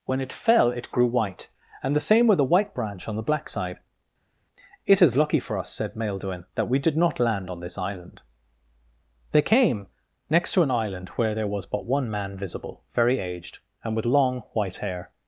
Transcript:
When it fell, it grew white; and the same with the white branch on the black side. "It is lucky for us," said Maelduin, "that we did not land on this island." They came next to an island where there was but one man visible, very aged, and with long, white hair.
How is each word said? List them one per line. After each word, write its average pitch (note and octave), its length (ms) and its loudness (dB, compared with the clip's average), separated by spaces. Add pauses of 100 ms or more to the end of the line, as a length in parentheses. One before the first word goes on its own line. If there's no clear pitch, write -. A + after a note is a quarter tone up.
When C3+ 140 0
it C3 140 -6
fell, C#3+ 380 2
it - 200 -8
grew B2 140 4
white; A#2 440 -4 (340)
and C#3 120 -2
the D3+ 40 2
same A3+ 280 4
with G3+ 100 4
the D3 60 2
white F3 300 0
branch G2+ 340 -6
on G#2+ 80 -4
the G#2+ 60 -2
black D3+ 260 -2
side. F2+ 320 -4 (1080)
"It G3 160 6
is A#2+ 140 6
lucky D3 240 2
for G#2+ 180 -4
us," - 140 -4
said A2 240 -4
Maelduin, G2 500 -4 (100)
"that G2+ 120 0
we B2+ 100 2
did C#3+ 200 2
not E3 220 2
land G2+ 300 0
on F2 100 -6
this F2 180 -6
island." F#2 420 -6 (1120)
They D3 100 4
came C#3+ 460 2 (420)
next E3+ 240 0
to F3+ 80 4
an C#3 80 4
island G2+ 400 -2
where A2 240 0
there G#2+ 140 -2
was G2+ 180 -4
but G2+ 200 -4
one B2+ 240 -2
man G2+ 260 -4
visible, - 460 -8 (100)
very A#2+ 280 2
aged, F2+ 400 -8 (240)
and A2 120 -2
with A2 100 -2
long, B2+ 340 2 (120)
white G2+ 260 -2
hair. F2+ 340 -6 (160)